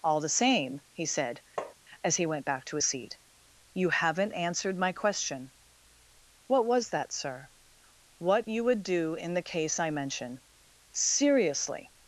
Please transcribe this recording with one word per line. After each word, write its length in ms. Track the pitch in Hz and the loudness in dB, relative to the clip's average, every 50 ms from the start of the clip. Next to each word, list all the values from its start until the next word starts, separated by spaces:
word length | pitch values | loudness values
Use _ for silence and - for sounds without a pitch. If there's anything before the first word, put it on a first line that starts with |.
| - | 2
"All 160 | 160 156 156 | 2 2 2
the 100 | 151 156 | 0 0
same," 520 | - - 233 254 262 202 139 127 135 143 - _ | 0 2 4 4 4 2 0 -2 -8 -10 -14 _
he 140 | _ - 165 | _ -6 -4
said, 360 | 151 - 160 139 120 120 - - - - - - - - _ _ - - - | -2 -2 -2 -2 -2 -4 -8 -14 -10 -10 -10 -10 -10 -14 _ _ -20 -16 -4
as 140 | - 180 156 | -2 -2 0
he 100 | - 170 | 2 0
went 200 | 156 156 147 135 | 0 0 -2 -2
back 180 | 147 139 131 - | -2 -4 -4 -4
to 120 | - - | -4 -2
his 100 | 151 143 | -2 0
seat, 320 | - - 131 113 101 - - - - _ _ _ - - - - - - | 0 -2 -4 -8 -12 -16 -18 -20 -20 _ _ _ -20 -20 -20 -20 -8 -2
"you 160 | 185 185 170 | 0 2 2
haven't 440 | 151 - 175 165 160 180 196 208 - | 2 2 2 2 2 2 0 -2 0
answered 440 | - 170 170 175 - - 196 190 | -2 -2 -2 -2 -2 -4 -4 0
my 160 | 180 185 185 185 | 0 0 0 0
question." 560 | - - 208 196 - - - 143 131 131 131 - - - - - _ - - - - - - - - - _ - - - | 2 0 0 0 0 -4 -4 -6 -8 -10 -16 -18 -20 -20 -20 -20 _ -20 -20 -20 -20 -20 -20 -20 -20 -20 _ -20 -20 -2
"What 220 | - 254 262 226 | 2 4 4 4
was 240 | 233 247 254 226 - | 4 2 2 2 0
that, 200 | - 151 131 - | -2 -2 -2 -2
sir?" 380 | - - - 143 127 131 139 - - - - - - - - - - - - - - - | -6 -8 -6 -8 -8 -8 -14 -18 -20 -20 -20 -20 -20 -20 -20 -20 -20 -20 -20 -20 -14 -2
"What 280 | 170 180 196 233 226 | 2 2 2 2 2
you 160 | 220 220 226 233 | 0 -2 0 2
would 200 | 240 247 214 185 | 2 2 2 0
do 320 | 190 185 175 165 160 165 | 0 0 0 0 0 -2
in 180 | 165 - 170 175 | -4 -4 -2 -2
the 80 | 180 | -2
case 380 | 165 - - 170 156 156 - - | -2 -2 -2 -2 -2 -2 0 0
I 100 | 170 160 | 0 0
mention. 500 | 151 147 139 139 - - 131 120 127 131 - - - - - - - - _ _ - | 0 -2 -4 -4 -6 -6 -8 -8 -10 -14 -16 -20 -20 -20 -20 -20 -20 -20 _ _ -4
Seriously." 960 | - - - - - 277 285 277 269 202 151 139 - - - - - - - - - - | -2 0 0 2 4 4 6 6 6 4 4 2 0 -4 -4 -6 -8 -10 -16 -20 -20 -20